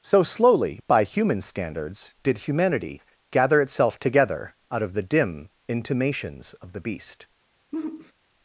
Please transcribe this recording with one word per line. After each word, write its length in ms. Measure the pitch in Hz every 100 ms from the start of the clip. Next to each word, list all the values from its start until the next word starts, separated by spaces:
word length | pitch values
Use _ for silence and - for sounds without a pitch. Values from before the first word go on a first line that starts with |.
So 200 | - 202
slowly, 560 | 170 - 240 196 90 - -
by 160 | 113
human 380 | 104 - 214 104
standards, 720 | - - 85 78 76 104 - _
did 160 | 139 127
humanity 640 | - 147 185 131 - - _ _ _
gather 280 | 131 131 151
itself 380 | 135 - 120 -
together 560 | 131 135 123 78 52 _ _
out 100 | 120
of 120 | 104
the 100 | 98
dim 460 | 95 156 113 76 78 _ -
intimations 880 | 117 117 127 135 139 92 67 - -
of 100 | 90
the 80 | 92
beast. 480 | 113 87 - - - _ _ _ _ 320 311 - - _ _ _